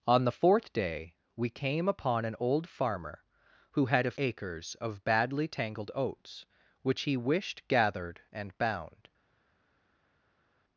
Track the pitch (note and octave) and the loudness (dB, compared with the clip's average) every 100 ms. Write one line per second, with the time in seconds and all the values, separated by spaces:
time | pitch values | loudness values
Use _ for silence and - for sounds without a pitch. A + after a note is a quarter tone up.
0 | - B2 B2 - F3 G#3+ - - F2+ D#2 | 4 4 4 4 4 4 2 -4 -2 -4
1 | E2+ _ _ - A#2 - C3+ D3+ F#3 G3 | -8 _ _ -4 -4 -2 -4 0 -2 -2
2 | C3+ A#2 A2+ A2 B2 D3 E3 - B2+ F#2 | 0 0 0 -2 0 0 -2 -2 -2 -2
3 | D#2 D#2 _ _ _ _ _ - B2+ C3+ | -6 -12 _ _ _ _ _ 0 2 2
4 | B2 - C3+ - G2 E2 - - A2+ G2+ | 2 -2 -4 -4 -8 -8 -10 -8 -6 -4
5 | - A2 B2 C#3 D#3 - A2 A2 G#2 C3+ | 0 2 2 -2 -4 -4 -6 -6 -6 -4
6 | A#2+ - - - - _ _ _ C3 C3 | -4 -4 -16 -18 -20 _ _ _ -2 0
7 | - C3 A#2+ E3+ - - _ B2+ G#2+ G2 | 0 0 0 0 -2 -12 _ 4 4 2
8 | F2 - _ G#2+ G2+ - A2+ G2 D#2+ - | -8 -10 _ -10 -10 -2 -2 -2 -8 -16
9 | - _ _ _ _ _ _ _ _ _ | -20 _ _ _ _ _ _ _ _ _
10 | _ _ _ _ _ _ _ | _ _ _ _ _ _ _